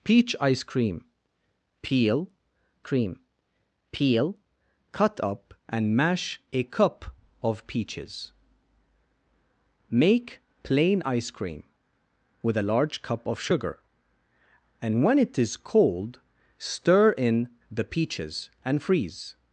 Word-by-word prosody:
Peach 235 +2 +5
Ice 130 -2 +2
cream 110 -10 -2 0.8
Peel 130 - +2 0.5
cream 120 -10 -2 0.7
Peel, 140 - +2 0.6
cut 210 +1 +1
up, 100 0 -5
and 110 -1 0
mash 175 +6 +1
a 130 -1 +1
cup 125 - +1 0.4
of 110 -1 -2
peaches. 115 -5 -7 1.6
Make 220 - +3 0.2
plain 170 +8 +3
ice 120 -2 -1
cream, 80 -9 -9 0.8
with 115 -1 0
a - - +1
large 115 +9 0
cup 115 -1 -6
of - - -3
sugar, - - -1 1.0
and 115 +1 +1
when 255 - +6
it 245 - +1
is 120 -3 +1
cold 120 - +1 0.4
stir 205 +5 +5
in 120 - +1 0.2
the - - -3
peaches 80 - -4
and 140 +3 0
freeze. 160 - -2
125 Hz, 110 wpm, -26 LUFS, 115-170 Hz, 1.6 s, when